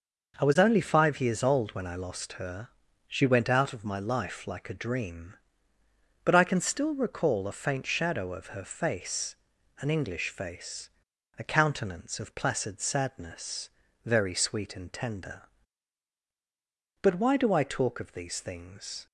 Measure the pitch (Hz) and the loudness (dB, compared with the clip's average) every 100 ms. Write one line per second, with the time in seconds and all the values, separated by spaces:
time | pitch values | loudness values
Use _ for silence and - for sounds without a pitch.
0 | _ _ _ - 143 143 214 220 - 156 | _ _ _ 0 6 8 8 6 6 6
1 | 156 135 123 110 127 139 104 95 92 87 | 6 4 0 2 4 4 2 -4 -6 -6
2 | 90 - - - 90 90 120 _ _ _ | -8 -8 -12 -8 -8 -8 -12 _ _ _
3 | _ - 135 123 113 127 139 120 104 98 | _ 0 4 4 4 2 2 -4 -6 -4
4 | 101 127 98 - - 90 - 98 117 127 | -2 -2 -2 -8 -8 -10 -10 -8 -4 -4
5 | 98 82 85 - _ _ _ _ _ _ | -6 -10 -16 -20 _ _ _ _ _ _
6 | _ _ - 175 180 185 - - 302 277 | _ _ 4 6 6 0 -2 -2 -2 -2
7 | 226 - 160 107 98 - - 135 - - | -4 0 2 2 -2 -6 -4 -4 -4 -2
8 | 170 135 92 90 - 101 92 - 165 95 | -2 -2 -4 -8 -10 -12 -12 -4 -4 -4
9 | - - - - _ _ _ - 143 156 | -6 -6 -6 -10 _ _ _ -6 -2 0
10 | 120 85 - - 92 85 - - - _ | -2 -4 -8 -6 -10 -8 -12 -12 -14 _
11 | _ _ _ - - 156 156 143 104 85 | _ _ _ -12 2 4 4 2 -6 -10
12 | - - 110 - 143 117 107 95 - 139 | -10 -10 -10 -2 -2 -2 -6 -6 -2 0
13 | 135 - 82 - - - - _ _ _ | -2 -6 -14 -12 -12 -10 -12 _ _ _
14 | 113 113 95 87 - 110 98 95 90 - | 2 2 4 -2 -2 -2 -6 -10 -12 -6
15 | 123 101 - - - _ _ _ _ _ | -6 -6 -10 -16 -18 _ _ _ _ _
16 | _ _ _ _ _ _ _ _ _ _ | _ _ _ _ _ _ _ _ _ _
17 | 196 180 240 277 233 175 135 - 127 - | 2 4 2 2 4 2 2 0 0 -2
18 | 98 - 87 - - 87 87 95 - - | -12 -12 -10 -10 -8 -10 -14 -16 -14 -14
19 | - | -14